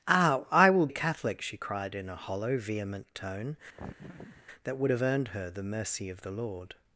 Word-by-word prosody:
"Ah, 170 -8 +5
I 190 - +11
will 185 -4 +5
a - - -6
Catholic!" 160 +3 -2
she - - -5
cried 100 -1 -6
in 95 -2 -7
a 90 - -9
hollow, 110 +10 -3
vehement 105 -3 -6
tone, 100 +10 -7 1.1
that 130 +1 -5
would 135 -1 +2
have 125 0 +1
earned 130 -1 +1
her 95 -4 -7
the 100 +2 -10
mercy 100 -2 -4
of 90 +2 -12
the 95 - -9
Lord. 95 -4 -8
110 Hz, 190 wpm, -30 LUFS, 95-135 Hz, 1.1 s, I